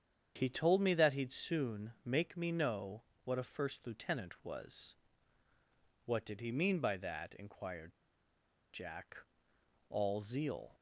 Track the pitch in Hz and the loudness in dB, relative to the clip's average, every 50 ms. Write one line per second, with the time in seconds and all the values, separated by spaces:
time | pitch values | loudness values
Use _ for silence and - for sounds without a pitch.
0 | _ _ _ _ _ _ _ - 131 127 - - 156 170 185 196 196 190 180 160 | _ _ _ _ _ _ _ 0 0 0 2 4 6 6 6 8 6 4 8 8
1 | 160 147 135 139 135 123 - - - - 170 160 139 120 110 101 104 113 113 - | 8 6 6 4 -2 -2 -2 -6 -2 0 2 2 2 0 0 -4 -6 -8 -10 -8
2 | _ 120 123 143 175 - - 170 170 170 170 170 156 127 110 98 98 95 104 113 | _ 2 2 2 2 0 -4 -4 -2 0 2 2 2 2 2 0 -4 -6 -8 -10
3 | _ _ _ _ _ 127 127 127 123 - - - 143 135 - - - 120 110 - | _ _ _ _ _ 0 0 0 0 -4 -4 -2 -2 -2 -2 -6 -8 -8 -8 -6
4 | - - 170 127 95 87 - - - 85 76 60 - - - - - - - _ | -2 -2 -2 -2 -4 -8 -12 -12 -8 -6 -6 -6 -6 -10 -12 -12 -12 -14 -16 _
5 | _ _ _ _ _ _ _ _ _ _ _ _ _ _ _ _ _ _ _ _ | _ _ _ _ _ _ _ _ _ _ _ _ _ _ _ _ _ _ _ _
6 | _ - 120 110 - - 104 104 120 117 117 139 175 196 190 170 127 110 98 92 | _ -2 -2 0 0 -4 -8 -6 -4 -2 0 2 2 2 2 2 2 0 0 0
7 | 95 90 80 76 82 - - - 101 101 - - 101 92 90 82 80 - _ _ | -2 -6 -4 -6 -8 -10 -12 -14 -14 -14 -12 -10 -8 -8 -6 -8 -10 -14 _ _
8 | _ _ _ _ _ _ _ _ _ _ _ _ _ _ - - 92 85 80 90 | _ _ _ _ _ _ _ _ _ _ _ _ _ _ -12 -10 -10 -8 -8 -10
9 | - _ - - - _ _ _ _ _ _ _ _ _ _ _ _ _ - 104 | -12 _ -18 -18 -18 _ _ _ _ _ _ _ _ _ _ _ _ _ 0 0
10 | 104 101 101 104 104 104 120 135 156 143 101 64 53 - - _ | 2 2 0 -2 -4 -4 -2 -2 -2 -2 -2 -4 -8 -12 -16 _